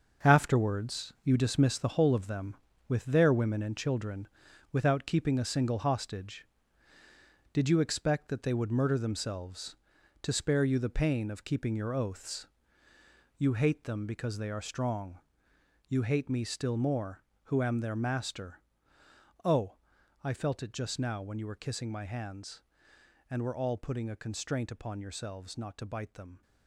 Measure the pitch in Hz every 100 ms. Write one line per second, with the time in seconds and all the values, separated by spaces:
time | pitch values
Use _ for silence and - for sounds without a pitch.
0 | _ _ 143 147 - 127 107 101 113 -
1 | - _ - 127 127 - 135 - 127 -
2 | 156 120 98 101 98 - _ _ - 123
3 | 131 151 165 120 113 104 104 110 147 123
4 | 107 98 98 _ - - _ 139 143 139
5 | - 165 151 131 120 143 123 117 139 127
6 | - 101 95 - - _ _ _ _ -
7 | - - - _ _ - 135 165 147 -
8 | 151 151 - 131 131 120 113 120 135 135
9 | 113 107 113 95 90 95 - - _ _
10 | _ _ - - - 143 139 131 117 -
11 | 156 127 107 104 - 143 120 110 107 131
12 | 107 92 - - - _ _ _ _ -
13 | - _ _ _ 139 113 151 147 - 107
14 | 104 110 120 104 107 104 - - 123 107
15 | 95 90 _ _ _ _ _ _ _ 131
16 | 117 147 131 127 113 - 127 117 135 135
17 | 98 95 _ _ - 135 123 120 113 110
18 | 120 131 - - 92 - _ _ _ _
19 | - - _ _ 180 147 101 _ _ _
20 | _ _ 139 123 147 127 110 - 123 -
21 | 123 107 98 107 107 101 - 120 117 107
22 | 98 120 104 98 98 - _ _ _ -
23 | _ _ _ 123 120 120 127 117 - 123
24 | 113 107 113 107 - 135 117 110 117 101
25 | 98 - 110 95 95 - 107 - 101 113
26 | 107 - 90 90 _ _